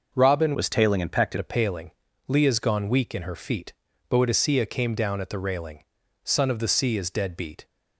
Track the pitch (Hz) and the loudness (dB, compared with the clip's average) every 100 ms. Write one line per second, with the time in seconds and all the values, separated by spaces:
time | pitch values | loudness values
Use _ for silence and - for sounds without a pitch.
0 | _ 123 131 147 156 143 - - 110 98 | _ 4 4 6 2 0 0 4 4 4
1 | 85 - 107 104 - 123 107 87 85 _ | 0 0 0 -2 -4 -2 -2 -2 -10 _
2 | _ _ - 143 143 113 117 104 101 127 | _ _ -2 2 4 2 0 0 2 0
3 | 123 101 85 85 - 107 - _ _ _ | 0 -6 -6 -10 -6 -6 -6 _ _ _
4 | _ 127 120 - - 139 110 - 120 113 | _ 2 2 2 2 0 0 -2 -2 -2
5 | 107 101 95 98 95 90 80 76 _ _ | -2 -2 -4 -4 -4 -4 -8 -14 _ _
6 | _ _ - - 131 117 110 - 131 107 | _ _ -4 -2 0 -2 -2 0 0 -2
7 | 90 - 98 85 80 78 - _ _ | -2 -4 -4 -6 -10 -10 -20 _ _